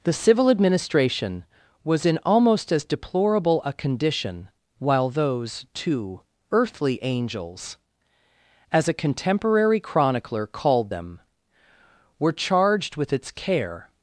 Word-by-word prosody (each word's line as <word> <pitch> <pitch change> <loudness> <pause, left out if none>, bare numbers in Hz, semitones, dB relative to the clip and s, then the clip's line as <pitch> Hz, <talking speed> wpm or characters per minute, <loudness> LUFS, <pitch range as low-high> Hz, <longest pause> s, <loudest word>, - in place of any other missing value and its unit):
The 170 - +1
civil 235 +8 +5
administration 145 - +1 0.4
was 160 +1 +1
in 165 -1 +3
almost 220 0 +4
as 155 -3 +1
deplorable 175 +3 0
a 140 -1 -4
condition, 130 - -3 0.3
while 130 -1 +1
those 125 -4 -3
two 110 - -4 0.3
"Earthly 210 - +1
Angels" 115 -8 -6 0.9
(as 160 0 +3
a 165 -1 0
contemporary 210 - +2
chronicler 125 - -1
called 120 -1 0
them) 85 0 -10 1.0
were 160 +2 +1
charged 190 +4 +1
with 145 -2 -5
its 135 -1 -3
care. 125 - -4
150 Hz, 110 wpm, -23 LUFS, 120-185 Hz, 1.0 s, civil